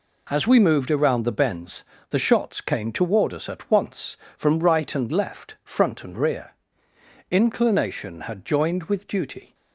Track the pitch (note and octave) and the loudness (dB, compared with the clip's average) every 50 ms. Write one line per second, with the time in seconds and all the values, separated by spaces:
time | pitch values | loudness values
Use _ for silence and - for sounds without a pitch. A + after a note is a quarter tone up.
0 | _ _ _ _ _ - C#3+ D3+ C#3+ A3 C4 A#3+ G#3 E3 D#3 D3 C3 B2 D#3 C#3 | _ _ _ _ _ -4 -4 -2 2 4 6 6 6 6 4 2 2 0 0 2
1 | D3 C#3 B2+ A#2+ A2 A#2 G#2+ - C#3+ A#2+ F#2 E2+ - - - - - _ - _ | 4 2 2 2 0 -2 0 2 0 0 0 -6 -10 -12 -16 -18 -20 _ -20 _
2 | _ _ - C#3 - - A#3+ G#3+ - - - - - - D3 A#2 G#2 A2+ A2 - | _ _ -4 -2 2 2 2 2 2 -4 -12 -12 -4 -4 -2 -2 -2 -4 -2 -2
3 | F3+ E3 F#3+ A3 F#3 B2+ F#2 D#2+ - - F#2+ - - _ G#3+ G3+ - - - - | 0 2 2 2 2 0 -4 -8 -8 -10 -10 -12 -2 _ 2 2 2 0 -10 -14
4 | - - - _ - - - _ - D3+ D#3 D#3+ E3 F3 D#3+ D#3+ C#3+ - - D3 | -14 -14 -14 _ -20 -20 -18 _ 0 0 2 4 2 2 2 2 -2 -2 -2 -4
5 | B2 A2+ D3 F#3+ G3 - - - - - - _ _ - - - G3 C3+ - - | -2 0 -2 -2 -2 -4 -10 -16 -20 -20 -20 _ _ -8 0 2 2 2 0 -8
6 | - F#2 F2+ G#2+ C#3 D#3+ C3 D#2+ - - _ _ _ _ _ _ _ _ _ _ | -14 -12 -4 -2 -2 -2 -2 -4 -10 -14 _ _ _ _ _ _ _ _ _ _
7 | _ _ - - _ _ F3+ F#3+ A3+ A#3 - - A#3 A#3+ G#3 E3 A#2+ G2 - - | _ _ -20 -20 _ _ 0 2 2 2 2 0 0 2 2 2 0 -2 -6 -8
8 | - G2 E2+ E2 - - A2 G2 - - D#3 C#3+ D3+ E3 F3 F#3 D#3+ - - F#3 | -10 -10 -10 -10 -10 -10 -10 -10 -4 -2 0 2 2 0 0 -4 -2 -2 -4 -4
9 | - - - G3 D3+ - - - - _ _ _ _ _ | -4 -4 -4 -4 -4 -4 -8 -16 -16 _ _ _ _ _